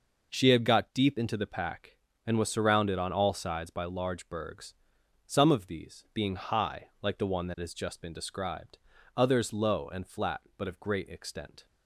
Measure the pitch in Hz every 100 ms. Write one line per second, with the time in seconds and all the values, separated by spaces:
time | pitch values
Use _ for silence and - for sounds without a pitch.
0 | _ _ _ - 131 123 117 113 - -
1 | 135 127 117 107 101 - 85 - - _
2 | _ _ - 113 104 - 107 107 101 92
3 | 90 90 101 92 92 82 85 - 87 92
4 | 90 87 - 85 78 - - _ _ _
5 | _ _ _ - 151 131 92 80 73 -
6 | _ - 101 92 - 113 87 67 - _
7 | 101 - 101 90 90 87 85 - 92 -
8 | 87 80 - - 92 80 80 - _ -
9 | _ - 127 127 110 104 107 92 71 92
10 | 92 - 95 80 _ - 95 87 101 101
11 | - 90 - - 73 - _ _